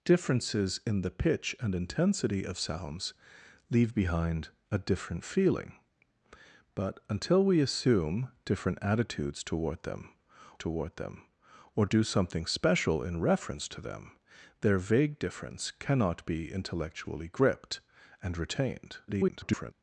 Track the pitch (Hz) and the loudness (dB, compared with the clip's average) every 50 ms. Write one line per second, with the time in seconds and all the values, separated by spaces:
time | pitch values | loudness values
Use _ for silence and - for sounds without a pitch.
0 | _ - 175 175 - - 135 117 - - - 107 98 95 - - _ 117 104 98 | _ 4 4 4 6 2 2 2 2 0 0 0 0 0 -2 -4 _ 0 0 0
1 | 90 90 - - - 170 143 - - - - - 123 104 92 87 87 87 - - | 0 -2 -2 0 0 0 0 0 -2 -8 -6 -4 -2 -2 -2 -2 -2 -2 0 2
2 | 170 202 196 - - 107 101 95 - - 87 - - - 80 82 87 73 76 90 | 2 2 2 0 0 -2 0 -2 -4 -4 -6 -6 -6 -6 -6 -6 -6 -8 -8 -8
3 | - - - _ _ - - - - - - _ _ _ 123 120 120 110 117 110 | -8 -10 -10 _ _ -20 -20 -20 -20 -20 -20 _ _ _ 2 2 2 4 2 0
4 | 95 85 87 85 82 82 82 80 78 - _ _ _ _ 107 98 - - 95 - | 2 2 2 0 0 0 0 -2 -4 -8 _ _ _ _ -4 -4 0 0 -2 -2
5 | - - 85 85 - - - 190 190 175 113 - - - - - _ _ _ _ | 0 -8 -8 -8 -8 -2 0 2 4 4 2 0 -4 -10 -16 -20 _ _ _ _
6 | _ _ _ _ _ _ - - - - - - _ _ _ - 98 95 - - | _ _ _ _ _ _ -20 -20 -20 -20 -20 -20 _ _ _ -4 -4 -4 -4 -8
7 | _ - 110 98 - - 175 190 196 196 185 160 143 123 - - - 131 120 95 | _ -4 -4 -4 2 4 4 4 6 6 6 4 4 2 0 2 4 6 6 6
8 | 80 76 87 113 131 - - _ _ - 104 - - 95 90 - - 98 107 117 | 4 2 -2 -2 -4 -6 -10 _ _ -2 -2 0 0 -2 -2 0 0 0 2 0
9 | 117 - - - 73 71 73 - - - 87 80 80 76 73 - - - 50 50 | 0 -2 -2 -4 -4 -4 -4 -8 -6 -4 -2 -2 -2 -2 -4 -4 -8 -8 -8 -8
10 | - - _ _ _ _ - - - - - _ - 87 80 82 73 82 _ - | -10 -16 _ _ _ _ -20 -20 -20 -20 -18 _ -6 -4 -4 -4 -4 -6 _ -10
11 | - 50 - - - _ _ _ _ _ - - - - _ - 107 95 - 110 | -10 -10 -10 -14 -20 _ _ _ _ _ -20 -20 -20 -6 _ 2 2 4 4 4
12 | 107 - - 110 92 - - 82 82 - - - - - 180 170 - - 80 71 | 4 4 2 2 0 2 -2 -4 -4 -4 -4 0 2 2 2 2 2 2 0 0
13 | 60 87 85 82 87 143 190 180 - - 69 73 - - - - 58 55 50 52 | 0 -2 -2 0 2 2 2 0 0 -8 -8 -8 -8 -10 -10 -10 -10 -10 -12 -12
14 | 50 - - _ _ _ - - - - _ _ - 107 98 95 92 95 110 123 | -14 -18 -20 _ _ _ -20 -20 -20 -20 _ _ 4 4 4 4 4 4 4 4
15 | 151 151 147 _ - 90 - - - 62 - - - - - _ - - 139 131 | 4 2 0 _ -6 -6 -4 -8 -12 -12 -10 -10 -10 -10 -10 _ -2 0 2 4
16 | 107 87 85 - - - 85 80 82 - - 95 90 - - 85 78 80 - - | 4 2 0 -2 -4 -4 -4 -4 -4 -4 -6 -6 -6 -4 -4 -4 -4 -6 -8 -12
17 | - - 73 71 82 82 - - 135 123 - - - _ - - _ _ _ - | -8 -8 -8 -8 -8 -10 0 2 2 2 2 0 -8 _ -12 -12 _ _ _ -20
18 | - - - _ - 95 85 82 82 - - - 135 117 - - - - - - | -20 -20 -20 _ -6 -6 -4 -4 -4 -4 -2 -4 -2 -4 -4 -8 -14 -18 -20 -20
19 | _ - 104 98 135 190 - - - - 110 - - 60 _ _ | _ -4 0 2 2 0 0 -4 -2 -2 -2 -2 -2 -14 _ _